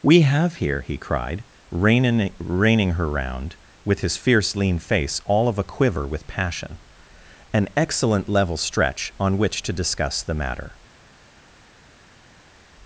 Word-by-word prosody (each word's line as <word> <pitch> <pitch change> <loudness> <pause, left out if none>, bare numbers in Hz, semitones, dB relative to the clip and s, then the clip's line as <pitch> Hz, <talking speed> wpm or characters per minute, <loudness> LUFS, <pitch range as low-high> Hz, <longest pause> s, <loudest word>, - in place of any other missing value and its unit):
'We 165 +5 +9
have 160 +4 +3
here,' 70 - -2
he - - -7
cried, 80 - -5 0.3
reining 110 +1 +3
reining 95 +4 +3
her 85 -1 -2
round, 70 0 -5 0.3
with 100 -1 +1
his 90 -3 -1
fierce 110 -5 +3
lean 95 -4 0
face 70 - -1
all 110 +4 +3
of 105 - -4
a 100 - 0
quiver 70 -5 -1
with 75 +1 -8
passion, 90 -1 -5 0.7
'an 105 -3 +2
excellent 130 - +1
level 100 -5 +2
stretch 80 +2 -1
on 95 0 +1
which 105 -3 0
to - - -3
discuss - - -1
the 85 - -5
matter. 65 -5 -7
95 Hz, 140 wpm, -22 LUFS, 85-110 Hz, 0.7 s, We